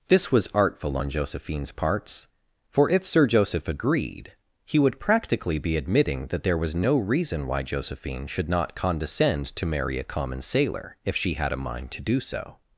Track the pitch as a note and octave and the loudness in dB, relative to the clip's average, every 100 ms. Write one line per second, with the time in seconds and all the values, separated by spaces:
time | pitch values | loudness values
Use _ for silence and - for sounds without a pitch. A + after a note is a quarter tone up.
0 | - F#3 - A#2+ - G#2 G2 - D2+ C2+ | 4 4 6 4 4 2 2 0 -4 -2
1 | C#2 D2+ C#2+ - - D2+ C#2+ - D#2+ G2+ | -2 -2 -4 -6 -6 -4 -6 -2 -2 0
2 | - - - _ _ _ _ - C3+ F3+ | 0 -4 -4 _ _ _ _ 2 4 4
3 | - D#3+ C3 A2+ G2+ E2+ - D2+ A#2+ D#3+ | 4 4 6 6 4 0 -4 -2 0 0
4 | C2 - - _ _ _ - D3+ C#3 - | -2 -10 -18 _ _ _ 0 4 4 2
5 | - A3 - - F2+ D#2 E2 D#2 C#2+ A#2 | 0 0 2 -2 0 -2 0 -2 2 2
6 | D3 C2+ C2+ E2 F#2+ E2+ E2 E2 G#2 C#3+ | 2 -2 -4 -2 0 0 0 0 2 2
7 | G2 C#3+ F3 D#2+ C2+ C#2 C2 C#2 - C2+ | 2 0 0 -2 -2 -4 -2 -4 -4 -6
8 | C2+ B1+ C#2 - D#2+ F2 D#2+ - F#2 E2 | -8 -8 -6 -6 -2 0 -2 -2 -2 0
9 | D#2 - D3+ D2+ C#2 - E2+ D2+ C2 C2 | 0 2 2 0 -4 -4 -2 -2 -2 -4
10 | C2 - C2+ C2 - C3+ C3+ - - - | -4 -6 -4 -2 0 0 0 -4 -12 -8
11 | - - F#2 D2+ D2 C2+ C2 A#1+ C2+ - | -4 -2 -2 -2 -2 -2 -6 -8 -10 -8
12 | C#2+ B2+ - A2 - - _ | -2 0 0 -4 -8 -18 _